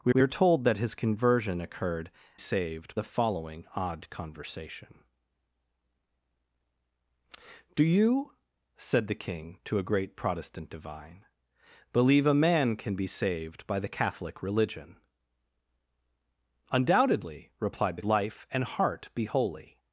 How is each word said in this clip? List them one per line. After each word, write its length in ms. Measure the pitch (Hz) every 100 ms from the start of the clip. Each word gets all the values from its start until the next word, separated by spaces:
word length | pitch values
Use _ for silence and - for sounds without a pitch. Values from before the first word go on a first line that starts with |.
We 100 | 123
we 100 | 127
are 60 | 135
told 380 | - 185 156
that 140 | 123 104
his 160 | 113
conversion 640 | - 113 107 123 123 104 87
occurred 500 | 85 - 92 82 85 _ _ -
saved 580 | - 101 85 80 -
the 100 | -
following 640 | - - 117 90 80 80 - -
odd 320 | 92 80 -
conversation:" 880 | - 80 78 - - 80 - - - _ _ _ _ _ _ _ _ _ _ _ _ _ _ _ _ _ _ _ _ _ _ _ - - - _ -
Do 80 |
you," 520 | 156 180 220 262 285 _ _ _ _ _
said 320 | - 127 104
the 100 | -
king 400 | - 85 80 -
to 160 | - 107
a 40 |
great 320 | 92 101 95 -
Protestant 540 | 101 87 - - 78
divine," 560 | 87 80 95 80 92 _ _ _ _ _ - _
believe 360 | 120 127 143 143
a 160 | 143
man 320 | 165 165 127 107
can 180 | -
be 140 | 95 95
saved 580 | - 101 85 80 - -
by 140 | 98
the 100 | 98
Catholic 540 | - 110 - 82 -
religion?"" 540 | 95 107 110 - 73 - _ _ _ _ _ _ _ _ _ _ _ _ _ _ _ _ _
Undoubtedly," 800 | 127 127 196 269 127 87 73 - _
replied 380 | 104 - 98
the 80 | 87
life 460 | 101 107 104 - -
and 140 | 131
heart 460 | 123 - 165 82 -
be 120 | - 107
holy." 560 | 135 110 80 - _ _